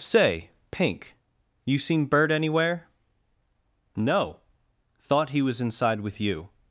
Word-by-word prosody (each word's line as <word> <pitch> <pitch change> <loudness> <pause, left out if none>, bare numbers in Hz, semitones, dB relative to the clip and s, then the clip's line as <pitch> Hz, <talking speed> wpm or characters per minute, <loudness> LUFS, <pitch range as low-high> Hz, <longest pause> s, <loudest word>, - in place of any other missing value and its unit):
Say, 80 +1 +3 0.2
Pink, - - -2 0.5
you 135 +2 +1
seen 150 +1 0
Bert 150 +3 +4
anywhere?"" 165 +2 +1 1.1
No. - - 0 0.6
Thought 145 +2 +1
he 140 0 0
was 130 -2 -1
inside 115 -2 0
with 105 +1 -8
you." 100 -4 -3
140 Hz, 115 wpm, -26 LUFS, 110-155 Hz, 1.1 s, Bert